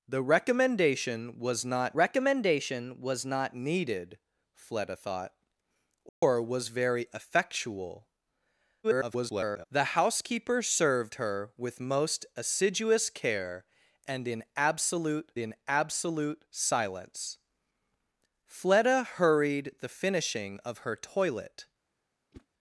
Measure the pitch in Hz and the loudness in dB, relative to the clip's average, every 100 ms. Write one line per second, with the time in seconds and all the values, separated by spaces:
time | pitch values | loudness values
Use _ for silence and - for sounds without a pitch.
0 | - 131 131 165 - 247 262 226 160 127 | -4 -2 4 4 4 4 4 6 4 4
1 | - 113 120 117 120 117 123 127 127 147 | -2 -4 -8 -4 -2 -2 0 0 0 2
2 | 185 269 269 277 196 147 - 127 123 127 | 2 4 2 2 2 2 0 -6 -8 -8
3 | 127 127 131 135 131 123 135 180 147 95 | -4 -4 -2 -2 -4 -4 -2 -2 -2 -4
4 | 87 - _ _ _ _ - 113 95 92 | -6 -18 _ _ _ _ -8 -6 -4 -8
5 | 101 92 92 _ _ _ _ _ _ _ | -6 -6 -8 _ _ _ _ _ _ _
6 | - _ 151 120 117 127 113 117 123 120 | -20 _ 4 4 0 -4 -4 -2 0 0
7 | 120 110 - 170 185 - 120 98 87 - | -4 -10 0 0 0 -6 -6 -8 -8 -12
8 | _ _ _ _ _ _ _ _ 220 135 | _ _ _ _ _ _ _ _ 0 0
9 | 120 123 120 101 104 104 - 135 135 170 | 0 -2 -2 -2 -2 -4 -2 0 2 2
10 | 190 - - 233 - 247 214 - 160 127 | 2 0 -4 -4 0 -2 0 2 4 2
11 | 110 - 110 101 104 - 120 120 131 139 | -2 -4 -4 -4 -6 -8 -8 -6 -2 0
12 | 156 - - - 117 - 196 190 220 220 | 0 -4 -8 -8 -4 0 2 2 2 2
13 | - - 131 104 90 90 _ _ _ _ | 2 -2 -2 0 -4 -10 _ _ _ _
14 | - 131 120 113 - - 151 160 - 175 | -8 -6 -4 -6 -6 0 0 2 -2 0
15 | 160 151 - 123 110 110 - 143 156 - | 0 -2 -4 -6 -6 -8 -2 0 0 -2
16 | 175 156 147 151 _ - - 127 104 92 | -2 -2 -2 -6 _ -6 0 0 0 -4
17 | - - - - _ _ _ _ _ _ | -12 -12 -12 -12 _ _ _ _ _ _
18 | _ _ _ _ _ - 180 196 233 262 | _ _ _ _ _ -4 4 6 6 2
19 | 233 - 175 151 147 143 139 _ 127 - | 0 4 6 6 4 0 -6 _ -14 -4
20 | 190 185 - 113 101 98 127 113 123 110 | -2 0 -2 -4 -6 -8 -10 -8 -6 -8
21 | - 196 185 107 90 - - _ _ _ | -6 -2 0 -2 -8 -18 -20 _ _ _
22 | _ _ _ - _ _ | _ _ _ -20 _ _